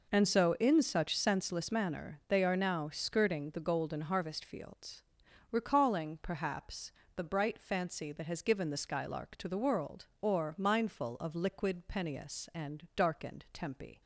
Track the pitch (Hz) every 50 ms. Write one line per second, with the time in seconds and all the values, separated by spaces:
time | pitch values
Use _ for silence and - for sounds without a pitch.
0 | _ - - 202 208 190 - 202 180 170 170 - 220 254 302 320 - - - 170
1 | 156 - - - - 220 196 190 - - 175 170 165 - 220 226 208 175 147 139
2 | 143 - 151 - _ _ 196 196 185 180 185 185 196 190 180 165 147 156 - -
3 | - - - 220 214 196 180 147 143 151 - 165 151 175 170 165 160 156 160 151
4 | 156 151 190 185 170 156 151 - - - - - - - - _ - - - -
5 | _ _ _ _ _ - - - - _ - 226 226 - 277 285 277 254 214 170
6 | 156 151 160 160 - - 170 139 165 147 139 - - - - - - - _ _
7 | - _ _ - 175 156 196 196 208 226 - - - - 202 185 180 175 - -
8 | 170 147 147 - 156 156 175 160 - 180 190 196 180 151 143 143 - - 156 139
9 | - - 131 135 120 - - - - 175 180 202 240 285 247 175 143 - - -
10 | - _ _ _ - 214 202 170 156 151 156 185 190 202 214 226 226 208 - -
11 | 135 117 120 - 160 160 151 170 175 190 - - - 190 185 175 - - - 208
12 | 175 160 139 120 - 147 - - - - - 170 156 143 151 147 170 - _ -
13 | 185 165 156 - - - - 143 - - - - 175 147 131 _ - - - -
14 | _